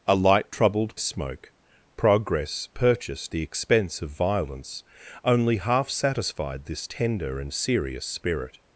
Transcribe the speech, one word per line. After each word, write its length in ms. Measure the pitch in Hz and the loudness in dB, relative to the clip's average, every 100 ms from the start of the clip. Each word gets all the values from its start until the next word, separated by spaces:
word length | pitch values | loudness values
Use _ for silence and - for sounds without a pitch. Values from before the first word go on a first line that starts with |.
| - | 2
A 80 | |
light 360 | 98 95 98 - | 4 6 6 2
troubled 460 | - 110 104 110 | 2 2 4 -4
smoke, 600 | - - - 67 65 - _ _ _ _ - | -6 -8 -6 -8 -8 -16 _ _ _ _ 0
progress 720 | 110 107 104 82 71 - - | 4 4 4 -2 -2 -8 -12
purchased 640 | - 123 120 - 69 - | 2 2 2 -2 -10 -6
the 100 | 85 | -4
expense 600 | 80 - - 113 92 - | -4 -6 2 2 2 -6
of 80 | 73 | -10
violence, 720 | 73 90 101 71 67 64 - _ - - - | -2 0 0 -2 -8 -12 -16 _ -20 -20 -4
only 340 | - 123 117 113 | 2 4 4 0
half 320 | 98 127 135 | 2 0 0
satisfied 800 | - 139 135 - - 71 67 71 | -2 -2 -2 -6 -6 -6 -6 -8
this 200 | 76 | -10
tender 560 | - - 117 110 67 67 | -10 -2 0 0 -2 -4
and 140 | 69 | -6
serious 520 | - - 117 67 65 - | -4 0 0 0 -6 -10
spirit. 520 | - 90 78 64 - _ | -6 -2 -2 -4 -12 _